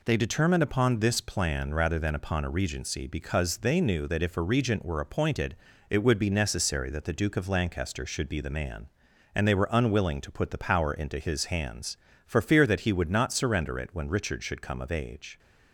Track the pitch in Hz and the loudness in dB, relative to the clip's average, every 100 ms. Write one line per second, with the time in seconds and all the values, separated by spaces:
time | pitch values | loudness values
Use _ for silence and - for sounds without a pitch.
0 | - 110 113 - 165 180 151 131 127 117 | 2 0 2 2 4 4 2 2 2 4
1 | 110 - - - 85 69 69 78 82 82 | 2 0 -4 -2 0 0 0 2 2 2
2 | 78 73 - 80 69 80 98 67 65 - | 0 -2 -2 -2 0 -2 -2 -4 -8 -8
3 | 67 80 - 95 90 - 117 170 147 82 | -6 -8 -2 0 0 0 0 2 2 0
4 | 73 80 85 85 85 131 123 104 - 78 | 0 -2 -2 -2 0 0 0 -2 -2 -4
5 | 73 - 160 78 69 - - - _ 104 | -4 -2 -2 0 -4 -6 -20 -20 _ 2
6 | 120 107 104 101 104 90 - 71 65 76 | 4 4 4 2 2 0 -2 -2 -4 -6
7 | 80 78 101 - 92 92 90 - 65 - | -6 -2 -2 -2 0 0 0 -2 -8 -8
8 | 64 - 73 76 69 76 69 53 60 _ | -8 -6 -4 -4 -4 -4 -6 -8 -16 _
9 | _ _ _ - 104 98 101 117 120 104 | _ _ _ 2 4 4 4 4 4 4
10 | 90 71 - - 95 - - 92 76 - | 2 -2 -8 -6 -4 -4 0 2 2 -2
11 | 71 69 85 71 - 85 67 57 - - | -4 -4 -4 -4 -2 -2 -4 -8 -12 -12
12 | _ _ _ 117 - 156 127 92 117 92 | _ _ _ 0 4 4 6 4 2 2
13 | 80 107 127 - 131 98 71 64 64 92 | 2 2 0 0 0 0 -2 -6 -6 -6
14 | 71 101 - 64 - - - 64 65 82 | -2 -2 -2 -6 -6 -8 -8 -8 -4 -4
15 | 60 65 - - _ _ _ | -6 -12 -16 -20 _ _ _